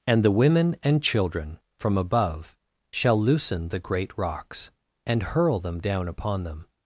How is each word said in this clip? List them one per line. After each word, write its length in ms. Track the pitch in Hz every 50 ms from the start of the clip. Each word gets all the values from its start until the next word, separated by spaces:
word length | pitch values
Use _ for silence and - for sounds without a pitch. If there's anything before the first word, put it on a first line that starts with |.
| _
And 160 | - 117 113 107
the 80 | 107
women 440 | 98 104 127 147 165 165 170 170 165 - -
and 200 | 139 151 151 147
children, 560 | - - 110 95 87 - 87 78 78 80 - _ _ _
from 200 | _ - 110 101
above, 580 | 98 92 87 113 117 107 85 80 78 80 - _ _ _ _ _ _ _ _
shall 280 | - - - 127 113 107
loosen 500 | 107 120 151 156 - - 101 85 82 85
the 100 | 95 92
great 380 | - - 95 90 95 - -
rocks 540 | - 95 85 80 76 - _ - - - - _ _ _ _ _ _ _
and 180 | - 117 113 95
hurl 360 | - - 160 175 170 123 92
them 200 | 87 87 87 85
down 280 | 85 101 98 95 90
upon 360 | 87 - - - 107 101 95 87
them. 240 | 82 80 78 85 _ _ _ _